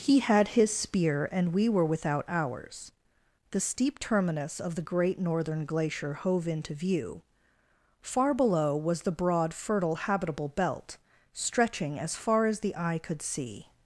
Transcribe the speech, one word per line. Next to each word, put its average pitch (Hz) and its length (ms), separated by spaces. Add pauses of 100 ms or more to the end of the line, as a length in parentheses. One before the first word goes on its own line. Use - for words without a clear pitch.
He 277 160
had 208 300
his 220 280
spear 151 560
and 180 220
we 208 160
were 190 160
without 156 420
ours. - 640 (600)
The 196 80
steep - 400
terminus 165 600
of 175 140
the 175 80
great 175 380
Northern 165 440
Glacier 151 520
hove 185 320
into 156 260
view. 147 480 (800)
Far 269 320
below 170 420
was 156 280
the 196 80
broad 170 420
fertile 180 400
habitable 165 540
belt, 151 500 (360)
stretching 160 680
as 156 160
far 220 320
as 214 140
the 202 140
eye 170 240
could 160 220
see. 113 460 (180)